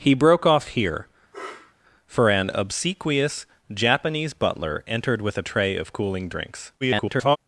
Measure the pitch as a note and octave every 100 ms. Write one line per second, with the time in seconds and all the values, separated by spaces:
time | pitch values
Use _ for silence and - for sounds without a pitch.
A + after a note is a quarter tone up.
0 | C#3+ C3+ D3+ E3+ E3+ D3+ - - F#2+ D#2
1 | - _ _ - - - - _ _ _
2 | _ - A2 G2+ F#2+ - G2 - F3 F#3+
3 | D#3+ C#3+ C#3+ - - _ _ G#2 A#2 C3
4 | D#3+ D3+ D#3 - G2+ - D#2+ D2+ - A2+
5 | C3+ A2+ G#2 G2 F2+ A2 G2 F2+ E2 -
6 | G2+ F#2+ F#2 E2 - - - _ C3 G#2+
7 | G#2 C3+ C#3 D3